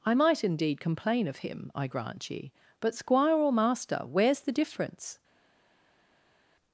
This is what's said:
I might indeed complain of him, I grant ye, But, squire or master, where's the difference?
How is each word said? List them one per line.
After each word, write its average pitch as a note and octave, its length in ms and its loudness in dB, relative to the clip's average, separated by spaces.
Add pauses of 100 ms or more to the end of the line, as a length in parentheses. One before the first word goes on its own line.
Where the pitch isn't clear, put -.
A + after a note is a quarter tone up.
I A3+ 120 2
might D4+ 280 4
indeed D#3+ 380 0
complain G#3+ 480 0
of C3+ 120 -6
him, - 360 -10
I C#3 140 -4
grant - 420 -8
ye, - 220 -10 (280)
But, A3+ 140 0
squire D4 440 2
or D4 140 2
master, A3+ 540 0
where's G#3 360 2
the C#4 100 -4
difference? - 680 -4 (1600)